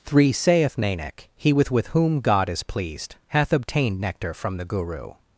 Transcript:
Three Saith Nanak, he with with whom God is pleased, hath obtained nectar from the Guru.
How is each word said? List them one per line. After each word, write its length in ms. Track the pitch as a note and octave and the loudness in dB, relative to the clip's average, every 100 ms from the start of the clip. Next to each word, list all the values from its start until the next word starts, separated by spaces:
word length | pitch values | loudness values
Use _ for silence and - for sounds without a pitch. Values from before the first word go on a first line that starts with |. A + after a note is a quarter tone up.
Three 300 | - C#3+ C#3+ | 4 4 4
Saith 440 | - - F3 D3 - | 4 2 4 2 0
Nanak, 500 | G#2 F2+ D2 - - | -2 -4 -8 -14 -20
he 160 | _ D3+ | _ 2
with 200 | C#3+ C#3 | 4 2
with 180 | B2 - | 0 0
whom 320 | D#3+ E3 D3+ | 0 2 0
God 280 | A#2+ G2+ F#2 | 2 2 0
is 140 | F2 | -4
pleased, 540 | - G#2+ F2 D2 - - _ | -6 -6 -6 -8 -14 -18 _
hath 240 | - C#3+ | -2 0
obtained 460 | D3+ A#2+ D3+ B2+ F#2+ | 0 0 0 0 -2
nectar 340 | G2 - E2 | -6 -6 -8
from 240 | - G2+ F#2 | -6 -6 -6
the 80 | |
Guru. 480 | F2 G2+ E2+ D#2 G#1+ - _ | -4 -4 -4 -8 -12 -16 _